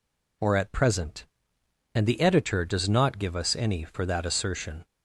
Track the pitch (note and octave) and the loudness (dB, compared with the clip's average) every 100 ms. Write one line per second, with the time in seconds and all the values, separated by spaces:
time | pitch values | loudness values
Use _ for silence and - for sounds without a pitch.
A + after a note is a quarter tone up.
0 | _ _ _ _ G#2+ G2 F#2+ - C3 F#2+ | _ _ _ _ 2 2 0 2 2 2
1 | D#2 - - _ _ _ _ _ _ A#2 | -6 -10 -20 _ _ _ _ _ _ 0
2 | G#2+ B2 F3 F3+ - F#2+ E2 F#2+ F#2+ A2 | 0 4 4 4 2 -2 0 -2 2 2
3 | C3+ G#2 G2 F2 E2 - A2+ F2+ E2 - | 2 0 -6 -4 -4 -2 -2 -2 -6 -6
4 | F2+ E2+ E2+ - G2 F2+ - D#2+ - _ | -2 -2 -2 -4 -4 -6 -8 -12 -16 _